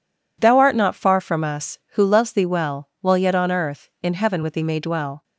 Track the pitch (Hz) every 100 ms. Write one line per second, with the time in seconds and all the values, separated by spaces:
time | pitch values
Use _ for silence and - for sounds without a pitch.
0 | _ _ _ _ 226 254 269 233 196 -
1 | 190 190 - 160 156 147 - - _ -
2 | 196 208 233 - 180 175 156 139 143 _
3 | 185 185 185 185 180 180 156 143 _ _
4 | 175 175 214 180 156 160 160 156 160 165
5 | 143 143 _